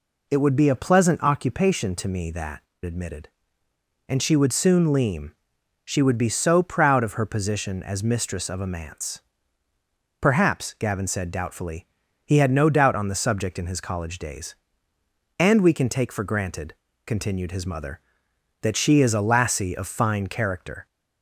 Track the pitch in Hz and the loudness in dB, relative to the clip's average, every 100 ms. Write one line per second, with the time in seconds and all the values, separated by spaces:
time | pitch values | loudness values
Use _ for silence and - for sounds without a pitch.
0 | _ _ _ 143 143 135 147 127 - 185 | _ _ _ 2 2 4 2 2 4 4
1 | 175 - 143 143 123 - 190 185 92 87 | 6 2 0 0 -2 0 0 0 -4 -4
2 | 101 92 82 82 76 73 _ _ 90 85 | -4 -4 -6 -6 -8 -10 _ _ -10 -8
3 | 87 73 - _ _ _ _ _ _ _ | -8 -10 -16 _ _ _ _ _ _ _
4 | - 127 - 156 139 - 185 180 165 139 | -4 -4 2 4 4 4 4 4 4 2
5 | 117 82 76 _ _ _ _ _ - - | 0 -2 -10 _ _ _ _ _ -4 2
6 | 135 117 117 - 175 175 175 - 147 131 | 2 2 0 0 2 2 2 2 4 4
7 | 113 - 107 110 98 104 - 92 - 98 | 0 -4 -4 -2 -2 -4 -4 -8 -6 -4
8 | 113 117 - 92 - 92 95 87 78 - | -2 -2 -2 -6 -6 -6 -6 -6 -10 -10
9 | - - _ _ _ _ _ _ _ _ | -10 -10 _ _ _ _ _ _ _ _
10 | _ _ 151 131 190 - - - 107 98 | _ _ 2 4 2 0 -8 -6 -4 -2
11 | 95 - 90 90 90 - 90 80 _ _ | -4 -4 -6 -6 -8 -8 -10 -10 _ _
12 | _ _ _ 147 139 135 156 147 139 104 | _ _ _ 4 4 4 4 4 2 2
13 | 101 95 131 101 95 - 87 92 - 90 | -4 -2 -2 -2 -4 -6 -8 -8 -6 -6
14 | 85 87 78 67 - - _ _ _ _ | -6 -10 -12 -12 -16 -18 _ _ _ _
15 | _ _ _ - 180 220 180 156 127 - | _ _ _ 0 4 6 4 4 0 0
16 | 123 - 98 107 95 82 76 - _ _ | -4 -4 -4 -2 -4 -8 -12 -14 _ _
17 | - 107 107 95 90 95 90 80 73 69 | -6 -4 -2 -4 -4 -6 -6 -6 -8 -12
18 | _ _ _ _ _ _ 110 104 - 147 | _ _ _ _ _ _ -4 0 4 4
19 | 127 107 104 120 120 - 92 - 95 - | 4 2 2 2 2 -2 -4 -6 -8 -2
20 | 110 104 95 - 107 92 - - - _ | -2 0 -4 -4 -4 -6 -10 -16 -18 _
21 | _ _ | _ _